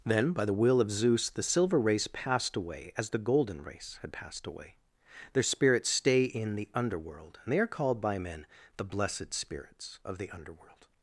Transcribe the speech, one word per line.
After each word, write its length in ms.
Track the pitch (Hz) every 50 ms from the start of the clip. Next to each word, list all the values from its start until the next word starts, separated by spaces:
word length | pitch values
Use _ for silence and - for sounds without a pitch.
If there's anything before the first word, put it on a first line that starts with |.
| _
Then, 260 | 110 110 107 117 165
by 140 | 175 160 107
the 100 | 101 98
will 260 | 101 113 123 131 123
of 100 | 113 104
Zeus, 380 | 104 101 113 120 117 113 - -
the 140 | - - 98
Silver 360 | - - 170 180 185 196 147
Race 280 | 110 110 107 107 - -
passed 440 | - - - 139 127 120 - - -
away 380 | 113 90 85 78 71 71 87 _
as 120 | - 110 -
the 80 | -
Golden 460 | 113 104 117 127 151 117 101 87 73 71
Race 360 | - - - - - - -
had 120 | - 78 -
passed 340 | - - 82 - - -
away. 280 | - 80 80 78 - - _ _ _ _ _ _ _ - - - - _
Their 100 | 131 117
spirits 460 | - - - 143 135 123 113 - -
stay 340 | - - - 135 131 131 127
in 320 | 123 - 117 110 107 104
the 140 | 104 107 _ -
Underworld, 680 | 120 120 117 98 82 80 82 76 76 80 80 - - -
and 100 | 113 131
they 60 | 185
are 80 | 226
called 340 | 226 - - 147 131 123 113
by 160 | 104 104 101
men 300 | 95 90 87 82 78 76 _ - - - - _
the 60 | - 104
blessed 500 | 95 95 101 101 95 - - 98 - -
spirits 680 | - - _ 82 69 69 - _ _ - - - - _
of 120 | - 95
the 120 | 90 101 87
Underworld. 560 | - 90 78 - 82 80 - - - _ - _ _ _